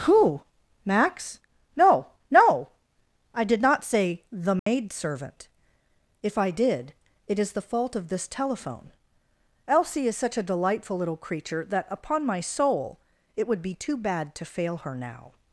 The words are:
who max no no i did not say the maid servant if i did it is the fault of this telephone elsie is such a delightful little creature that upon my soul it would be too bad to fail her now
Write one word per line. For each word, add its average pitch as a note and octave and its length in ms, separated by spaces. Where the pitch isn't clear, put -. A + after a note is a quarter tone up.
who D4+ 400
max A3+ 580
no C#4+ 320
no D#4 380
i A3+ 80
did G#3+ 180
not C4+ 240
say F#3 460
the F#3+ 240
maid G#3+ 360
servant - 560
if G#3 160
i G3 100
did E3 460
it G3+ 100
is G#3 140
the G3+ 100
fault B3 340
of F3 140
this F#3 180
telephone B3+ 640
elsie D4 400
is A3 100
such A#3+ 200
a G3 140
delightful F#3 460
little E3+ 200
creature D#3+ 540
that G3 200
upon D4+ 340
my G3 140
soul F3 640
it A3 140
would G3+ 120
be F3+ 140
too D4 220
bad F3 400
to E3+ 80
fail E3+ 320
her C#3 180
now B2 380